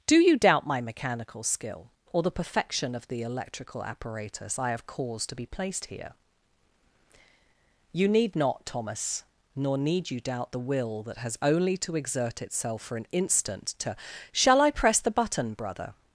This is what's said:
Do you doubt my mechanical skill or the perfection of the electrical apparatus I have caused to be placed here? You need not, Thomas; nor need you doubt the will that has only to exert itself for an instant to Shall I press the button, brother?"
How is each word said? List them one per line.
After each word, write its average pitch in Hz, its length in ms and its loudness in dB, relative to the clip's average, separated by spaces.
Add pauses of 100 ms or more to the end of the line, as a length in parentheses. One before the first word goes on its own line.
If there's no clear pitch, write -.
Do 320 120 8
you 339 180 8
doubt 180 300 6
my 131 140 0
mechanical 117 600 -6
skill - 440 -4 (240)
or 170 120 2
the 175 80 2
perfection - 640 -4
of 117 120 -8
the 120 140 -6
electrical 120 640 -8
apparatus 107 760 -8
I 123 120 0
have 117 160 -6
caused 117 420 -6
to - 60 -12
be 120 100 -8
placed 190 400 -6
here? 92 300 -12 (1800)
You 185 140 4
need 220 280 4
not, 143 300 0
Thomas; - 580 -6 (320)
nor 139 220 0
need 160 320 0
you 127 100 -4
doubt 123 320 -6
the 127 80 -6
will 120 440 -2
that 110 140 -10
has 117 240 -6
only 175 360 2
to 170 180 -6
exert 127 460 -2
itself 113 400 -4
for - 160 -8
an 110 140 -6
instant - 680 0
to - 160 -4 (360)
Shall 262 300 6
I 294 100 6
press 226 280 4
the 233 120 0
button, 156 420 -2
brother?" 98 400 -8 (220)